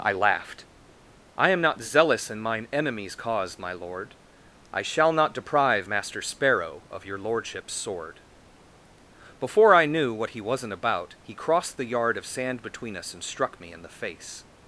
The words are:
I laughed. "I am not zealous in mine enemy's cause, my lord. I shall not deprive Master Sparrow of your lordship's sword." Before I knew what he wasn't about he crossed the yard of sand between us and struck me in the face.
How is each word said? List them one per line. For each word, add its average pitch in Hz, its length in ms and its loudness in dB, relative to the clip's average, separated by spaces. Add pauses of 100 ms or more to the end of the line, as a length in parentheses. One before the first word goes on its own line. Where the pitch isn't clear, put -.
I 104 120 2
laughed. 95 520 0 (720)
"I 156 120 4
am 180 120 2
not 156 200 2
zealous 127 480 4
in 107 100 -6
mine 110 340 -4
enemy's 120 420 -4
cause, 104 440 -2
my 90 140 -6
lord. 90 420 -10 (580)
I 101 80 0
shall 160 320 4
not 156 200 4
deprive 123 560 2
Master 101 340 -4
Sparrow 90 680 0
of 95 160 -12
your 98 140 -8
lordship's 107 540 -4
sword." 85 480 -8 (1160)
Before 214 360 8
I 165 100 8
knew 147 280 0
what 110 180 -4
he 113 100 -10
wasn't 113 320 -4
about 95 480 -2
he - 140 -16
crossed - 420 0
the 131 80 -4
yard 117 320 0
of 95 100 -10
sand 127 360 -6
between 110 340 -10
us - 160 -10
and 87 100 -14
struck - 380 -4
me 85 120 -16
in 85 100 -16
the 85 60 -18
face. - 560 -12 (220)